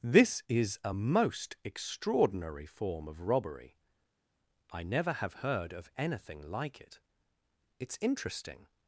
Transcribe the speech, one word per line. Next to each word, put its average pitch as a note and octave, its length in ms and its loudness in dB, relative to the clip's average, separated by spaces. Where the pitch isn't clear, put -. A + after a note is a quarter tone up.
"This E3 440 8
is A2+ 360 2
a G2 120 -2
most C3 720 0
extraordinary F2+ 1000 -2
form E2 400 -6
of D#2 140 -10
robbery, E2+ 560 -2
I E2+ 100 -6
never C#3+ 300 0
have - 340 -6
heard F#2 260 -2
of F2+ 240 -12
anything F#2 540 -6
like C3 300 -6
it. - 200 -20
It's - 220 -10
interesting." G2+ 640 -4